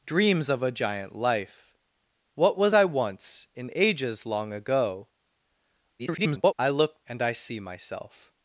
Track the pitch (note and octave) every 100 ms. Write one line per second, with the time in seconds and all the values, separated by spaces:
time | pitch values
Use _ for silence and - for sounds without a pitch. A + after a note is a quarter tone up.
0 | - D#3+ G#3+ F3+ C#3 C3 B2+ A#2+ A2+ G2+
1 | G2 G#2 A#2+ A2+ F#2+ - - _ _ _
2 | _ _ _ - F3+ F#3 G3+ G#3 F#3+ C#3
3 | A2 F#2+ - - - - B2+ - G#3+ D#3+
4 | B2+ G#2+ A2+ G#2+ G#2+ G#2 G2+ C3+ A2+ F#2
5 | G#2 _ _ _ _ _ _ _ _ _
6 | B2 E3 A3 A#3+ F#3+ - C3 C#3+ D3+ _
7 | - A#2+ A#2+ A#2 - A2+ F#2+ F2+ - F#2+
8 | G#2 - - _